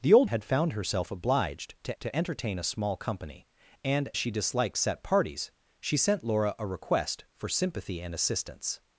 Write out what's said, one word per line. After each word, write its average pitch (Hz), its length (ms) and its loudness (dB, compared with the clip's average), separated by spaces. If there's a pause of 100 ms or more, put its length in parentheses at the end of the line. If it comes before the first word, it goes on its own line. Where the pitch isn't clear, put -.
The 160 120 8
old 240 160 10
had 117 200 -2
found 143 280 2
herself 98 380 -2
obliged 92 720 -2
to - 160 -6
to 117 160 -6
entertain 139 420 -2
a 87 60 -4
small 104 320 -2
company, 82 520 -8 (360)
and 139 340 0
she - 140 -2
disliked 110 480 0
set - 240 0
parties 123 500 0 (280)
she - 160 -2
sent - 280 0
Laura 107 340 2
a 107 80 -6
request 95 580 -2 (100)
for - 140 -8
sympathy 98 520 -4
and 87 140 -6
assistance. - 680 -4 (180)